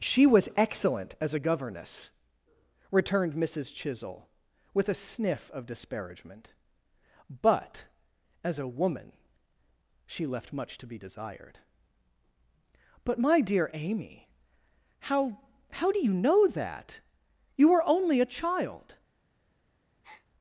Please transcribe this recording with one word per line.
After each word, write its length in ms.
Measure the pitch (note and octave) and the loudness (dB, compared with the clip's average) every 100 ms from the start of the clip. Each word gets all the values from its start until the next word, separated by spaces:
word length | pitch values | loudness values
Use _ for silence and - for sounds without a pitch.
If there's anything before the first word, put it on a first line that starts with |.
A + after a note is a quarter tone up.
"She 240 | - - | 0 6
was 240 | C#4 A3 - - | 8 6 4 0
excellent 580 | G#3+ - - A2+ F#2 - | 0 0 0 -2 -6 -6
as 140 | D#3 | -4
a 40 | D3 | -2
governess," 720 | D3+ D#3+ B2+ F2 D#2 - - _ _ _ _ _ _ _ _ | -2 -2 -4 -10 -12 -16 -18 _ _ _ _ _ _ _ _
returned 460 | F#3+ F#3+ G3 F3 | 0 2 0 0
Missus 380 | D3 D#3+ D#3 C3 | -2 -4 -4 -8
Chisel, 560 | - D3+ A#2+ G#2 F2 _ _ _ _ _ | -8 -8 -6 -10 -12 _ _ _ _ _
with 140 | G3 F#3+ | -2 -2
a 80 | |
sniff 560 | F#3+ - - G#3 C3 - | -4 -8 -4 -2 -4 -8
of 140 | D3+ | -12
disparagement; 880 | A#2+ A#2 - A#2 F2+ F2+ - G#2 - _ _ _ _ _ _ _ _ | -10 -12 -8 -8 -8 -14 -18 -20 -20 _ _ _ _ _ _ _ _
"but 580 | C3 A3 F#3+ - - - _ _ _ _ _ | 0 2 2 -2 -20 -20 _ _ _ _ _
as 180 | F3 D3 | -6 -4
a 80 | C3 | -6
woman 440 | B2 F#3 C3 G#2 _ _ _ _ _ _ _ _ _ _ | -2 -2 -2 -10 _ _ _ _ _ _ _ _ _ _
she 180 | - | -6
left 280 | D3+ B2 - | -4 -4 -6
much 240 | C#3 B2 - | -10 -10 -12
to 100 | A#2+ | -14
be 100 | A#2 | -14
desired." 640 | F#2+ - A2 - D2+ - _ _ _ _ _ _ _ _ _ _ _ _ _ _ | -14 -12 -12 -12 -20 -20 _ _ _ _ _ _ _ _ _ _ _ _ _ _
"But, 160 | - A#3 | -4 0
my 220 | C4 E4 | 4 4
dear 320 | F#3+ G3 D#3+ | 4 2 0
Amy, 560 | D#3 D#3+ A3 F#2 - _ _ _ _ _ _ _ _ | -4 -4 -6 -8 -16 _ _ _ _ _ _ _ _
how 400 | - C#4 C4+ G3+ _ _ _ | -2 0 0 -6 _ _ _
how 220 | - F4+ | -2 0
do 120 | G4+ | 2
you 80 | B3+ | 0
know 320 | F#3 A3+ G4 | 2 4 6
that? 540 | G4 E3+ G2 D2+ - - _ _ _ _ _ | 4 2 -6 -8 -14 -20 _ _ _ _ _
You 140 | - D4+ | 4 6
were 140 | F4 | 6
only 360 | D4+ E4+ F4+ C4 | 4 2 4 2
a 140 | - | 0
child." 640 | - E4 F4+ E3 E2 - - _ _ _ _ _ _ _ _ _ _ - - _ _ | -2 -4 -2 -4 -8 -20 -20 _ _ _ _ _ _ _ _ _ _ -20 -20 _ _